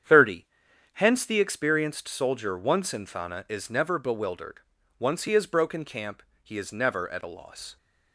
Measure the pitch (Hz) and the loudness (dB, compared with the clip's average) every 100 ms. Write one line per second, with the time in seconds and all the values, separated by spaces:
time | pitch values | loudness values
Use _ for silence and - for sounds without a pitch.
0 | - 156 113 85 _ _ _ _ _ - | 10 8 8 2 _ _ _ _ _ 2
1 | 202 247 - 220 196 - 147 156 151 - | 2 4 0 0 0 0 0 0 0 -6
2 | - - 131 127 107 90 107 185 190 110 | -12 -4 -2 -2 -4 -4 0 0 -2 -8
3 | 95 95 87 87 - 107 - 120 160 170 | -8 -10 -8 -10 -8 -8 -4 -2 -2 -2
4 | 127 113 101 90 71 - _ _ _ _ | -4 -4 -4 -6 -12 -16 _ _ _ _
5 | 123 165 - 214 175 165 160 165 151 117 | -2 -2 2 2 2 0 0 -4 -8 -8
6 | 104 101 _ _ _ 107 95 107 127 92 | -10 -12 _ _ _ -8 -8 -2 -2 0
7 | 87 92 87 87 - - - - _ _ | -6 -8 -10 -14 -18 -16 -18 -18 _ _
8 | _ | _